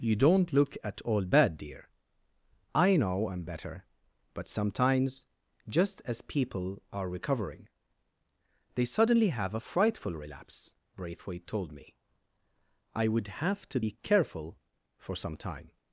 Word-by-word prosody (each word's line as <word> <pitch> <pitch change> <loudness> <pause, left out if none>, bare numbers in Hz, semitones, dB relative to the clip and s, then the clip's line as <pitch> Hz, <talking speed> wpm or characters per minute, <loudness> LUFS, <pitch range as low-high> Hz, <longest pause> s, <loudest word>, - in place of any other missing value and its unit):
'You 110 -2 +3
don't 175 - +5
look 140 0 +4
at 105 -2 -6
all 105 -4 0
bad, 120 - +6
dear.' 75 0 -12 0.9
'I 185 +4 +6
know 105 - +2
I'm 90 -2 -6
better; - - -9 0.5
but - - -8
sometimes, 130 +6 +1 0.4
just 185 - +2
as 120 -2 -2
people 100 -9 -3
are 95 -2 -3
recovering, 105 +4 -3 1.1
they 125 -1 +2
suddenly 225 - +5
have 105 - -2
a 110 - -4
frightful 205 - +1
relapse. 75 -2 -5 0.2
Braithwaite 90 0 -9
told 95 -8 -4
me 75 - -18 1.0
I 110 0 +2
would 110 -2 0
have 190 - -3
to 130 - -1
be 110 -4 0
careful 150 - +1 0.4
for - - -7
some 80 - -2
time.' - - -8
110 Hz, 135 wpm, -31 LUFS, 95-145 Hz, 1.1 s, bad